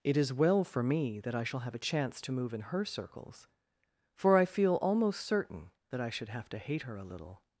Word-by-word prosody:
It 140 +1 +2
is 140 -3 +3
well 170 +8 +5
for 130 -8 -3
me 130 -4 0
that 120 +3 -5
I 120 - -1
shall 125 +3 -3
have 120 -1 -8
a - - -7
chance 135 +1 -2
to - - -7
move 125 -2 -3
in 115 - -6
her 180 - -3
circles, - - -10 0.7
for 195 0 +6
I 185 -1 +8
feel 185 0 +3
almost 200 +3 +2
certain 95 - -3 0.2
that 125 -1 -5
I 120 - -3
should 115 -1 -6
have 115 0 -9
to 105 - -8
hate 145 +8 -5
her 115 -5 -10
a 95 - -11
little. 90 0 -14
130 Hz, 235 wpm, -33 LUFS, 115-180 Hz, 0.7 s, I